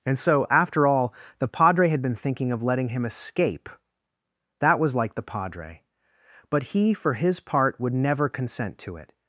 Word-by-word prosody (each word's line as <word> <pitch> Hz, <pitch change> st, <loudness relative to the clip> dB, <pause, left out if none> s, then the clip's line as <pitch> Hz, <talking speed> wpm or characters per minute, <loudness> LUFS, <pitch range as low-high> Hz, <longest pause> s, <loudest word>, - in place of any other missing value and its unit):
And 135 Hz, +1 st, 0 dB
so, 140 Hz, +1 st, +2 dB
after 155 Hz, -4 st, +4 dB
all, 130 Hz, -4 st, +2 dB, 0.3 s
the 130 Hz, -, -1 dB
Padre 170 Hz, +6 st, +5 dB
had 150 Hz, -4 st, 0 dB
been 130 Hz, -2 st, -2 dB
thinking 130 Hz, +2 st, -4 dB
of 120 Hz, -1 st, -4 dB
letting 125 Hz, 0 st, 0 dB
him 120 Hz, +1 st, -4 dB
escape! 115 Hz, -, -3 dB, 0.9 s
That -, -, +4 dB
was 155 Hz, -4 st, 0 dB
like 115 Hz, -3 st, -2 dB
the -, -, -5 dB
Padre. 85 Hz, -7 st, -10 dB, 0.7 s
But 150 Hz, -2 st, 0 dB
he, 205 Hz, -, +1 dB
for 155 Hz, -7 st, -1 dB
his 175 Hz, +7 st, 0 dB
part, 135 Hz, -6 st, 0 dB
would 125 Hz, +1 st, -2 dB
never 145 Hz, +3 st, +1 dB
consent 125 Hz, -3 st, -6 dB
to -, -, -11 dB
it. -, -, -19 dB
130 Hz, 180 wpm, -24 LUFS, 120-150 Hz, 0.9 s, Padre